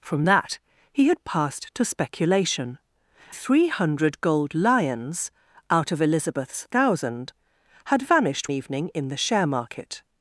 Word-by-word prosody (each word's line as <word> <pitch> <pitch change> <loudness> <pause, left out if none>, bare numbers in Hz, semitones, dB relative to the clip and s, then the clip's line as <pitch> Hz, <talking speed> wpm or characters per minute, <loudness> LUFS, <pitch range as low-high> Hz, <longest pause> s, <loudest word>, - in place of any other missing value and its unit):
From 155 -2 -2
that 200 - +3 0.3
he 280 0 +4
had 350 - +1
passed 450 -1 -3
to 245 - 0
speculation, 165 - -1 0.6
three 310 +7 +3
hundred 155 - -1
gold 150 -4 0
"lions" 160 - 0 0.4
out 165 0 +2
of 160 -1 -2
Elizabeth's 150 -4 -1
thousand 145 - 0 0.5
had 275 -2 +1
vanished 275 - +2
evening 140 +3 -4
in 155 -6 -6
the 140 - -7
share 205 - +2
market. 125 -5 -6
160 Hz, 130 wpm, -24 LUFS, -, 0.6 s, he